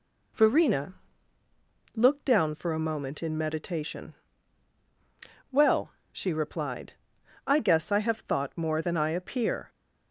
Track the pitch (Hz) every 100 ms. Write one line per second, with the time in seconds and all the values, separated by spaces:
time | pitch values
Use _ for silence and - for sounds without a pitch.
0 | _ _ _ - 220 269 311 139 151 -
1 | _ _ _ _ _ _ _ _ _ -
2 | 240 294 - 220 156 151 170 160 160 151
3 | 139 151 160 156 156 156 - 165 147 -
4 | 76 - _ _ _ _ _ _ _ _
5 | _ _ - - _ 262 294 131 - _
6 | _ - 196 156 151 170 143 120 - _
7 | _ _ _ - - 294 208 160 - 208
8 | 214 220 - 151 139 - 160 156 170 170
9 | 156 170 180 254 220 98 - _ _ _
10 | _